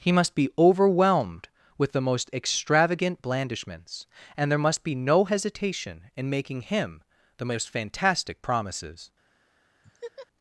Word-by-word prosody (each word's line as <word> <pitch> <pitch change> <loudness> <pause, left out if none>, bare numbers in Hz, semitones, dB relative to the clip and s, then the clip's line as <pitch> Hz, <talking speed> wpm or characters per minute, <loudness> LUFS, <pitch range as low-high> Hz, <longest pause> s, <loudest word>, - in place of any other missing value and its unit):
He 175 - +2
must 175 -1 +3
be 140 -3 +1
overwhelmed 180 - +5 0.3
with 140 -1 0
the 140 - -1
most 125 -2 -1
extravagant 170 +7 +2
blandishments, 115 -10 -7 0.3
and 145 0 -1
there 145 - +3
must 155 +1 +1
be 160 -4 -4
no 145 +10 +3
hesitation 195 - -4
in 130 +1 -6
making 135 -2 -5
him 85 - -4 0.3
the 120 - -8
most 115 -2 -4
fantastic 155 - -1
promises. 90 -9 -5
140 Hz, 125 wpm, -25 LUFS, 120-180 Hz, 0.3 s, overwhelmed